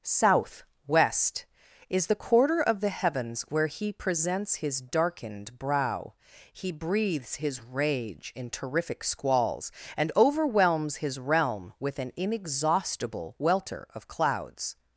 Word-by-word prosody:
South - - +3 0.2
west - - +4 0.4
is 185 -2 0
the 215 - +3
quarter 270 +10 +4
of 225 -8 +2
the 205 0 +1
heavens 130 -12 -2
where 155 +1 +2
he 210 +8 -5
presents 185 +2 0
his 140 -3 -2
darkened 125 -6 -3
brow. 140 0 -1 0.4
He 185 - -6
breathes 165 - -2
his 140 -4 -4
rage 125 - -3
in 125 -1 -9
terrific 150 +8 -3
squalls, 130 -3 0 0.3
and 150 +1 +1
overwhelms 205 - +4
his 140 -3 -4
realm 130 - 0
with 140 +1 -4
an 125 -1 -6
inexhaustible 160 - -1
welter 180 +6 0
of - - -12
clouds. - - -2
155 Hz, 125 wpm, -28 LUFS, 130-185 Hz, 0.4 s, west